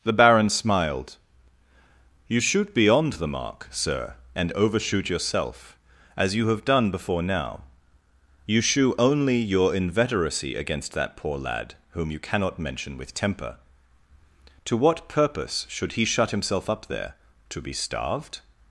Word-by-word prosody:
The 115 - +1
Baron 115 -2 +8
smiled. 95 -8 0 1.1
"You 115 +2 +1
shoot 200 - +2
beyond 120 +7 +5
the 85 - -5
mark, 65 -4 -8
sir, - - -3 0.2
and 85 +2 -2
overshoot 105 -1 +1
yourself, 65 - -3 0.4
as 95 0 +1
you 110 +1 +1
have 110 -1 0
done 135 -6 +4
before 90 -2 -3
now; 90 -4 -3 0.8
you 110 +2 +3
shew 125 +3 +4
only 130 0 +4
your 95 -5 +2
inveteracy 95 +6 0
against - - -5
that - - -4
poor 75 -2 -5
lad, 65 - -6 0.2
whom 85 -2 -5
you 75 0 -7
cannot 100 -1 -2
mention 70 -4 -7
with 65 +2 -13
temper. 100 -10 -4 1.1
To 120 - 0
what 165 +5 +3
purpose 150 -1 -1
should - - -5
he 115 - +1
shut 115 +1 +2
himself 100 -3 -2
up - - -4
there, - - -7 0.4
to - - -8
be 70 - -10
starved?" - - -4
105 Hz, 145 wpm, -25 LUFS, 85-120 Hz, 1.1 s, Baron